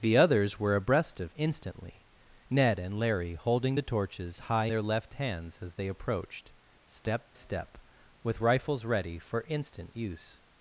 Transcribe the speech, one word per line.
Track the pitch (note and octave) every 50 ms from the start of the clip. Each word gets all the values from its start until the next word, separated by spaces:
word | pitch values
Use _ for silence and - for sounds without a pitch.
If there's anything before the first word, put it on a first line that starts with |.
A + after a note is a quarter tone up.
The | A2+ A2 A2
others | B2 E3 F3 C#3 G#2 G2+ G2+ - -
were | G#2+ G#2 G2+
abreast | G2+ F#2+ B2 C3 D#3 E3 - - -
of | F2+ E2 _
instantly, | - D3+ D#3+ D3+ - - F#2+ - - - - - - _ _ _ - - - - - _ -
Ned | B2+ C#3 C3+ A#2+ G2+ F#2
and | F2+ F#2 G2+
Larry | G#2 A#2 A#2 G#2+ F#2 F2 F2 E2+
holding | D2+ - A#2+ A#2+ B2 A#2+ C3
the | C3+ C#3+
torches | C#3 - B2 G#2+ G2 F#2 - - F2+ F2 F2 -
high | - - A2+ A2+ A2 A2+
their | A2+ A2
left | G#2 G#2+ A2 A2+ - - -
hands | - C#3+ B2+ F#2 E2 E2 E2 - -
as | - F2 -
they | - G2 G2
approached, | F#2+ - - - A2+ F2 - - - - _ - - - _ _ _ _ _
step | - - - _ A2 G#2+ A#2 - _
step, | _ - - - - F2 D#2 - - - - - _ - - - _ _
with | - A#2 A2+ -
rifles | A2+ A#2 B2+ C3+ - - D3 B2 G#2+
ready | A2+ A#2 G2+ F2 F2 E2+ E2
for | - - - A#2 - -
instant | D#3 D3+ C#3+ - - - F2 - _
use. | A#2 A2+ G2+ E2+ - - - - - _ _ _ _